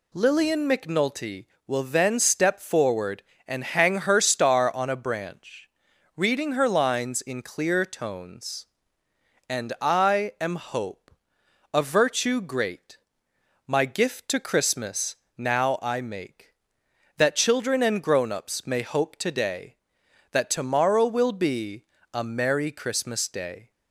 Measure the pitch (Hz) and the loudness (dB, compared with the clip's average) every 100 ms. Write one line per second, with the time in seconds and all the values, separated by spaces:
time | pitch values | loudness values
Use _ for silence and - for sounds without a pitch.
0 | _ 170 240 302 311 311 294 262 160 160 | _ 0 2 4 2 0 0 -2 0 0
1 | 139 - 113 95 - _ - 135 131 156 | 0 -2 -8 -8 -14 _ -4 -4 0 2
2 | 190 233 - - 190 - - 165 135 113 | 2 2 0 4 2 2 0 4 4 2
3 | 101 101 _ _ - 131 135 175 170 196 | -2 -6 _ _ -10 -8 -2 2 2 2
4 | 196 202 - - 143 127 127 127 131 131 | 2 2 4 2 4 4 2 0 -4 -4
5 | 123 110 95 - - - _ _ _ _ | -4 -4 -6 -14 -20 -20 _ _ _ _
6 | _ - 202 254 302 254 262 175 131 123 | _ -2 -2 0 -2 0 2 2 2 0
7 | 123 127 - 127 - - 160 180 185 - | -2 -6 -8 -10 -10 -6 -2 0 -2 -6
8 | 110 92 90 - - - - _ _ _ | -8 -8 -12 -14 -12 -12 -16 _ _ _
9 | _ _ _ _ _ 127 117 123 143 175 | _ _ _ _ _ -6 -6 -4 0 4
10 | 190 202 208 _ 165 170 - 127 95 - | 4 2 -2 _ -6 -6 -6 -6 -6 -10
11 | _ _ _ _ _ _ _ 147 139 180 | _ _ _ _ _ _ _ -2 2 2
12 | 247 - 247 247 170 127 101 87 _ - | 2 0 -2 -2 -2 -2 -2 -4 _ -20
13 | _ _ _ _ _ _ - 139 135 156 | _ _ _ _ _ _ 0 0 2 0
14 | 247 - - 269 - 165 - - 104 - | 0 0 -4 -4 0 0 0 -4 -6 -6
15 | - - _ - 123 123 131 135 120 123 | -8 -10 _ -6 0 2 2 0 -4 -6
16 | 123 101 - _ _ _ _ _ _ _ | -6 -10 -12 _ _ _ _ _ _ _
17 | _ - 151 - - 247 240 262 233 208 | _ 2 2 4 2 2 2 2 2 0
18 | 156 143 117 101 - - - 127 117 151 | 2 2 2 -6 -8 -10 -4 -4 -2 -2
19 | 160 _ 185 131 104 90 95 _ _ _ | -2 _ -6 -2 -2 -4 -12 _ _ _
20 | _ _ _ 135 120 - 131 139 170 214 | _ _ _ -2 0 -4 0 2 4 4
21 | 233 233 247 196 170 123 107 104 _ _ | 2 2 0 0 -2 -2 -6 -10 _ _
22 | _ 120 117 117 127 143 151 147 127 107 | _ -8 -6 -2 0 0 -2 -6 -6 -4
23 | - 113 - 98 87 90 113 _ _ | -6 -6 -6 -6 -8 -10 -18 _ _